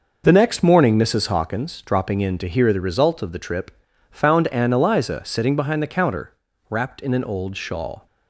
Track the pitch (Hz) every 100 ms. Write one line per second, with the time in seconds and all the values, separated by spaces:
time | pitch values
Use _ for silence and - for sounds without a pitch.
0 | _ _ 156 180 202 - 170 175 127 110
1 | 113 110 - 90 82 101 151 - - 98
2 | 95 101 95 90 90 87 120 95 90 90
3 | 156 160 95 82 - 87 - _ _ _
4 | _ - 147 165 165 123 120 123 180 214
5 | 117 73 - - 117 143 139 156 151 -
6 | 175 90 64 _ _ _ _ 107 127 -
7 | 139 127 123 95 95 95 - 85 76 -
8 | _ _